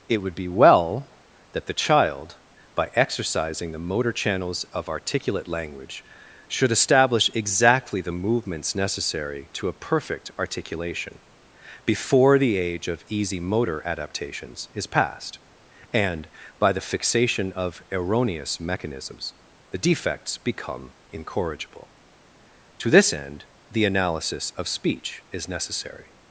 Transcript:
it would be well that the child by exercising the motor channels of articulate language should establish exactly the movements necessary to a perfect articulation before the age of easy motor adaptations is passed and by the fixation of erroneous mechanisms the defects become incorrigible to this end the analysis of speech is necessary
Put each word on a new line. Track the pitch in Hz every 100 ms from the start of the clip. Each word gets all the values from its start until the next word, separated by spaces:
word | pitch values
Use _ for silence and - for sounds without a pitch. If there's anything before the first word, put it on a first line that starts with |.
| -
it | 110
would | 95
be | 87 90
well | 92 151 131 82 113 139 - _ - -
that | -
the | -
child | - - 151 90 69 82 - _ - -
by | - 80
exercising | - 135 - 110 95 80 80 85
the | 80
motor | 87 101 120
channels | 110 110 95 90 90 -
of | 90 85
articulate | 78 - 139 - 95 82
language | 82 78 69 67 - - - - - -
should | - 131
establish | 113 - 135 131 117 -
exactly | 117 104 98 117 131 - 101
the | 90
movements | 87 98 120 101 80 71
necessary | 101 98 - - 80 73 71 69
to | - 95
a |
perfect | - - 160 - - - -
articulation | 95 - - 80 85 80 - - - - - - - -
before | - 104 - 135 135 139
the | 131 98
age | 87 85 -
of | 82 -
easy | 107 101 92
motor | 87 110 117 76
adaptations | 85 78 76 - 71 - 64 - -
is | 104 -
passed | 156 98 - - - _ - - - -
and | 117 101 82 78 - - -
by | 101
the | 92
fixation | - - - 117 120 - 95
of | 92 90 - -
erroneous | 95 90 113 123 80 69 -
mechanisms | 85 92 80 67 - - - - - - -
the | 95
defects | 165 160 - 73 - -
become | - - - 64 64 - _
incorrigible | 82 80 - 85 73 - - - - - - - - - - - -
to | 117
this | 165 -
end | 78 69 73 - - _
the | 110
analysis | 104 95 90 80 - 73 - -
of | 87
speech | - 90 71 - - -
is | 92 87
necessary | 90 - - - - - - _